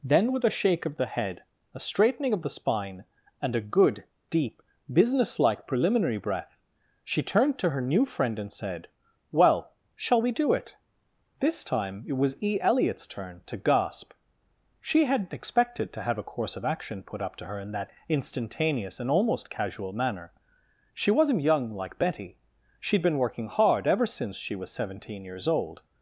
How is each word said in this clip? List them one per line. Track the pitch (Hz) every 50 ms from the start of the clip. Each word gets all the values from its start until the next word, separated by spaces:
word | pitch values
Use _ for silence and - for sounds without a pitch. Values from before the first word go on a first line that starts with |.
| -
Then, | 127 139 170 214 247
with | 262 262 240
a | 214
shake | - - - 190 175 165 -
of | 160 147
the | - 127
head, | - - 123 110 98 90 - - _ _ _ _ _ _
a | -
straightening | - - - - 214 247 262 - 285 262 220
of | 175
the | 156 151
spine, | - - _ 135 113 104 101 98 95 90 - _ _ _ _ _ _ _
and | - 127 120
a | 117
good, | 104 104 - 185 196 147 104 - - _ _ _ _ _
deep, | - 165 147 113 _ _ _ _ _ _ _ -
business | 123 151 226 240 262 269 240 - - -
like | 139 117 104 - -
preliminary | - 135 123 143 190 240 240 185 135 113
breath, | 104 - 104 95 87 - _ _ _ _ _ _ _ _ _ _ _ _
she | - - 156
turned | - - - 196 262 302 269 -
to | - 170
her | 139 139
new | 123 127 143 208 269
friend | - - - 139 117 110 107
and | 101 101
said, | - - 113 98 90 82 - - _ _ _ _ _ _ _ _ -
"Well, | 151 175 160 113 87 - - _ _ _ _ _
shall | - - - 254 226
we | 226 247
do | 233 - 302 285 165
it?" | 95 - - - _ _ _ _ _ _ _ _ _ _ _ _ _
This | - 311 330 - -
time | - 135 117 101 95 98 101 127
it | 185 139
was | 131 139 135 131 -
E. | 208 208 214 -
Eliot's | 180 190 240 269 196 117 98 - -
turn | - - - 95 92 87 87 _
to | - -
gasp. | 101 - 143 143 123 95 78 - - - _ - _ _ _ _ _ _ _ _ _ _ _ _ _
She | - - - 311 311
hadn't | 240 277 233 190 - -
expected | 117 - - _ 240 240 - - - 113 92
to | - 110 92
have | 120 113
a | 107 98
course | - - - 110 95 -
of | 104 98
action | 131 160 - - - 110 95 -
put | - - 101
up | 98 92 -
to | - -
her | 85 104 101
in | 98 104 104
that | 101 98 - _ _ _
instantaneous | - 160 139 127 - - 131 117 107 - - 156 160 151 123 101 95 - -
and | 120 127
almost | 139 180 233 233 156 120 - -
casual | - - 107 98 - - 101 92
manner. | 95 110 127 127 104 90 85 - _ _ _ _ _ _ _ _ _ _ _ _ _
She | - - 202
wasn't | 214 277 320 285 262 175
young | 139 151 160 147 123 113 110
like | 98 95 90 -
Betty. | _ - 180 - - 98 90 - _ _ _ _ _ _ _ _ _
She'd | - - 214 190
been | 160 175 156
working | 139 127 117 - - 113
hard | 104 - - 220 196 139 101 95
ever | 143 180 214 247
since | - - - 123 101 92
she | - - - 107
was | 95 92 -
seventeen | - - 113 95 98 98 - - 107 98 95
years | 92 92 92 101
old. | 156 165 135 92 80 80 - _ _ _ _